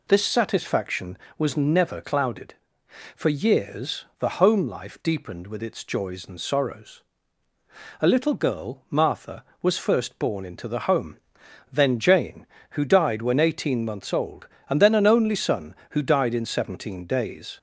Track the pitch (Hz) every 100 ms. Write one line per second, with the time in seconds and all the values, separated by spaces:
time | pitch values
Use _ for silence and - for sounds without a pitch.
0 | - 202 - - - 196 - 120 104 -
1 | 90 92 - - 151 147 143 170 180 -
2 | - 147 131 107 127 - _ _ _ -
3 | - - 160 143 208 175 98 104 135 -
4 | - _ 113 - 196 220 135 87 87 -
5 | - 160 - 87 98 104 113 - - 117
6 | 95 92 - 90 - 139 127 110 - -
7 | _ _ _ _ _ _ _ - - -
8 | 156 247 294 208 139 87 90 135 _ 147
9 | 156 110 - 87 _ _ 180 - - 151
10 | - _ 135 101 92 90 110 113 - 180
11 | 82 - _ _ - - _ 143 139 120
12 | 170 185 92 - - - - - 139 190
13 | 151 110 117 131 165 160 151 123 113 104
14 | - 160 92 80 - _ - 147 208 220
15 | 202 233 220 214 - 107 78 - - 147
16 | 131 143 123 117 113 - 117 92 110 92
17 | 87 131 110 80 - -